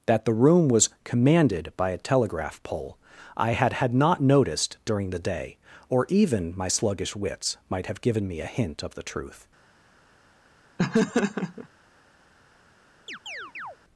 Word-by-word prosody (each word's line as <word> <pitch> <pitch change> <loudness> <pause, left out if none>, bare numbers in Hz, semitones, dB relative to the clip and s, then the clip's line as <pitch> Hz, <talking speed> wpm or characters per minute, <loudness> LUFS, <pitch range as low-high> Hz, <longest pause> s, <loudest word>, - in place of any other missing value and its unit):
That 110 -1 +2
the 115 - +2
room 150 +8 +6
was 115 -4 +6
commanded 125 - +3
by 95 0 -1
a 90 - -5
telegraph 125 -4 -2
pole 65 - -9 0.4
I 115 - 0
had 120 -3 +2
had 125 +2 -1
not 150 +4 +3
noticed 135 -1 +3
during 100 -3 -3
the 90 -1 -6
day - - -7 0.3
or 125 0 +2
even 115 - +1
my 95 -1 -5
sluggish 100 0 -1
wits - - -4
might 90 -2 -5
have 105 -2 -8
given 110 -5 0
me 85 -4 -8
a - - -7
hint 75 - -5
of - - -10
the - - -12
truth. - - -11
115 Hz, 135 wpm, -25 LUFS, 95-135 Hz, 0.4 s, room